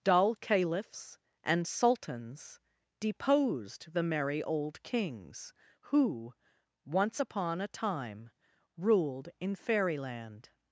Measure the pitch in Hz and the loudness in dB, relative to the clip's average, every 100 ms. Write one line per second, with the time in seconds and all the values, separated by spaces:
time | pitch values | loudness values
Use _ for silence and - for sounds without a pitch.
0 | - 180 202 226 - 202 175 170 - - | 6 6 6 0 0 2 2 -2 -4 -16
1 | - - _ _ - 170 170 - 240 247 | -18 -20 _ _ 0 2 0 4 4 4
2 | - 120 117 139 - - _ _ _ _ | -2 -8 -8 -14 -18 -20 _ _ _ _
3 | 214 - - 285 269 139 98 - - 170 | -4 -2 2 4 4 -2 -6 -14 -4 0
4 | 170 156 143 151 - 156 147 - - 240 | 0 0 0 -2 -2 -2 -2 -8 -4 -2
5 | 185 113 80 - - _ _ _ - 294 | -2 -6 -12 -16 -18 _ _ _ 0 2
6 | 254 120 117 - _ _ _ _ - 170 | 2 0 -10 -16 _ _ _ _ -2 0
7 | 214 - 262 208 170 170 202 - 220 160 | 0 0 -4 -2 -2 -2 -6 -4 -4 -2
8 | 120 104 113 _ _ _ _ - 196 208 | -6 -10 -16 _ _ _ _ -4 4 4
9 | 151 131 135 _ 190 196 - 220 185 151 | 4 -4 -12 _ -6 -4 0 0 2 -2
10 | 131 120 113 107 - _ _ | -6 -8 -10 -14 -20 _ _